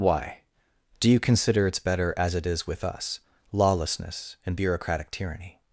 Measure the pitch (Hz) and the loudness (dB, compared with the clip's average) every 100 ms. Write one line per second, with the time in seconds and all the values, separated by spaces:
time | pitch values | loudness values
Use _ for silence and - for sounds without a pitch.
0 | 95 78 - - _ _ _ _ _ _ | 2 0 -4 -14 _ _ _ _ _ _
1 | 113 120 - 117 - 107 98 - 92 90 | 4 6 6 4 4 2 2 0 -2 0
2 | 87 85 90 87 87 85 - - 92 - | -2 0 -2 0 -2 -4 -4 -6 -6 -8
3 | - - _ _ _ 101 98 92 78 - | -10 -12 _ _ _ 2 4 4 -2 -6
4 | 85 - - - - 90 95 87 - 80 | -8 -12 -14 -10 -6 -2 0 0 -2 -4
5 | 78 - 92 82 90 _ _ | -6 -8 -8 -8 -14 _ _